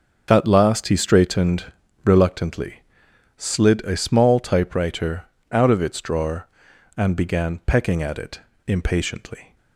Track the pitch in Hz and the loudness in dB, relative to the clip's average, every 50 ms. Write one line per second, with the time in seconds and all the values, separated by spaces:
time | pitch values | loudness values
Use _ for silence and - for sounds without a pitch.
0 | _ _ _ _ _ - 113 107 - 110 101 98 104 107 110 - - - 107 87 | _ _ _ _ _ 2 2 2 4 4 4 4 4 4 2 -2 -2 -2 -2 -2
1 | - - 107 92 90 - - 92 90 87 87 87 - - _ _ _ _ _ _ | 2 4 4 4 4 4 0 -2 0 0 -2 -4 -6 -14 _ _ _ _ _ _
2 | _ 104 95 95 92 87 - - 90 82 - - 73 - - _ _ _ _ _ | _ 4 4 4 4 2 0 -8 -10 -8 -8 -10 -12 -12 -12 _ _ _ _ _
3 | _ _ _ _ _ _ _ _ - - - - 107 107 110 110 - - 92 - | _ _ _ _ _ _ _ _ -10 -8 -2 2 4 4 4 2 -2 -6 -6 -6
4 | - - 113 117 120 123 123 123 - - 98 90 90 - - 92 87 85 - - | -4 0 2 2 4 4 2 0 0 0 0 0 0 -2 -4 -4 -4 -4 -6 -6
5 | 85 80 80 87 - _ _ _ _ _ - 113 127 127 117 95 85 76 - - | -6 -6 -6 -8 -14 _ _ _ _ _ -2 0 2 2 2 0 0 -4 -6 -10
6 | _ - 82 80 80 78 80 85 - _ _ _ _ _ _ _ _ _ _ - | _ -6 -4 -4 -4 -4 -6 -8 -12 _ _ _ _ _ _ _ _ _ _ -2
7 | 104 95 90 87 87 87 92 85 85 82 85 82 _ - - 123 - - 90 82 | -2 -2 0 -2 -2 -2 -2 -2 -2 -4 -6 -6 _ -2 -2 0 0 -2 -4 -4
8 | 78 73 76 - - - - - _ _ _ _ _ - 101 90 - - 90 87 | -4 -6 -8 -10 -12 -14 -16 -20 _ _ _ _ _ -4 -4 -4 -2 -2 -2 -2
9 | - - - - _ - - - - _ _ _ _ _ _ | -4 -6 -10 -12 _ -18 -20 -20 -20 _ _ _ _ _ _